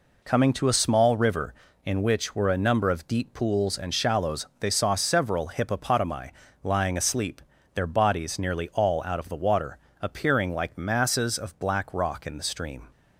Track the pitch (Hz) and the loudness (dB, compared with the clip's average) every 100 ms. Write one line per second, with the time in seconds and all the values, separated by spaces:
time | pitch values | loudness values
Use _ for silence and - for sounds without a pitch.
0 | _ _ - 123 131 127 135 120 - 110 | _ _ 0 4 4 2 0 2 2 4
1 | 117 113 113 90 67 - - _ - 95 | 4 4 2 2 -6 -10 -20 _ -4 0
2 | 107 110 - - 98 92 107 120 98 85 | 2 0 -2 0 0 2 2 2 2 0
3 | - 117 123 - 113 101 101 - 90 - | -2 -4 -4 -4 0 0 0 -2 -4 -2
4 | 120 110 85 76 - _ 104 - 107 95 | 0 2 0 -4 -10 _ -2 0 2 2
5 | - 170 123 87 80 - 117 98 - 123 | 2 0 2 -2 -2 -4 -2 -4 0 0
6 | 90 71 65 - - _ 98 98 95 87 | 0 -4 -10 -18 -20 _ 0 2 2 0
7 | - 127 101 - - _ _ - 87 101 | -2 -2 -4 -6 -20 _ _ -6 -2 2
8 | 107 90 78 - 92 85 85 - 101 82 | 2 2 -4 -4 -2 -2 -4 0 0 0
9 | 87 87 82 80 98 101 73 - _ _ | -4 -6 -6 -4 0 0 0 -10 _ _
10 | 104 - 151 131 92 82 87 - 90 117 | -10 -2 0 2 0 -2 -4 -4 -2 0
11 | 127 - 117 113 107 - 95 98 - 92 | 0 0 -2 -4 -8 -4 -2 -2 -2 -2
12 | 85 69 82 76 - - 80 65 - _ | -2 -2 -10 -8 -8 -8 -10 -10 -18 _
13 | _ | _